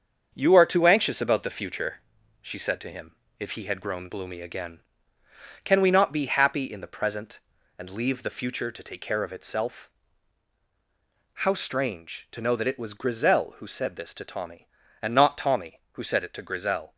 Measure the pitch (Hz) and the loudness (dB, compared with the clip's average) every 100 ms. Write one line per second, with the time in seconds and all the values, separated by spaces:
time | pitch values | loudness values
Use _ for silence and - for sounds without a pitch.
0 | _ _ _ - 143 185 170 175 170 208 | _ _ _ 0 6 8 8 6 6 6
1 | - - 113 110 101 - 95 - 80 - | 2 0 2 2 0 -6 -8 -4 -6 -6
2 | _ _ _ _ - 101 - 92 92 85 | _ _ _ _ -12 -6 -2 -4 -6 -10
3 | 80 _ _ _ 104 - 101 95 101 90 | -14 _ _ _ -8 -8 -6 -6 -4 -6
4 | 90 101 92 87 87 92 85 82 _ _ | -6 -8 -8 -8 -8 -8 -8 -12 _ _
5 | _ _ _ - - - - 196 190 185 | _ _ _ -20 -20 -16 2 4 6 6
6 | 202 147 135 - 139 - 135 101 90 - | 4 0 0 4 4 4 -4 -8 -10 -4
7 | 107 104 104 - _ _ _ - 90 98 | -2 -2 -8 -16 _ _ _ -14 -10 -4
8 | 123 123 104 - 123 - 120 - - 92 | -2 -2 -6 -6 -6 -4 -6 -8 -12 -12
9 | - 107 98 92 - 110 113 - - _ | -4 -2 -2 -6 -4 -2 -2 -6 -20 _
10 | _ _ _ _ _ _ _ _ _ _ | _ _ _ _ _ _ _ _ _ _
11 | _ _ _ - 190 196 - 131 131 87 | _ _ _ -2 0 0 -2 -2 -2 -4
12 | 82 - - - 117 117 113 - 110 104 | -12 -16 -12 -4 -2 0 0 -2 -8 -2
13 | 127 113 151 156 82 - 107 - 123 87 | -2 2 4 4 2 -10 -8 -4 -4 -6
14 | 85 - 98 101 85 85 _ _ _ _ | -10 -10 -8 -8 -8 -12 _ _ _ _
15 | 113 123 143 - 143 123 82 _ _ - | 0 4 4 4 0 0 -2 _ _ -6
16 | 113 110 87 - 90 90 98 90 - | 0 0 -2 -12 -6 -4 0 -2 -4